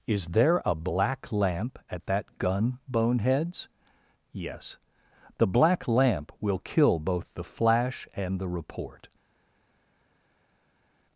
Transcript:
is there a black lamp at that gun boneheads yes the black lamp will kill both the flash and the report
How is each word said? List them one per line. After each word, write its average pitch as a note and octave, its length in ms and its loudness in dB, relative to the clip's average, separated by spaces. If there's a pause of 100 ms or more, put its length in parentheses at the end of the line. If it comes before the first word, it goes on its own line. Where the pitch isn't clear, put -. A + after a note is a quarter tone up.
is G2 220 -2
there C3 360 4
a F2+ 80 2
black F#2 580 -2
lamp G2+ 460 -2 (140)
at - 160 -8
that G2 320 -4
gun G#2 480 0
boneheads B2 800 0 (600)
yes E2 460 -10 (600)
the A#2 80 4
black C3 420 2
lamp A#2 440 2 (100)
will G2+ 160 0
kill A#2 400 2
both F2 380 -2
the F2+ 80 -8
flash A#2 720 0
and F#2+ 260 -2
the F#2 80 -4
report - 600 -8 (2000)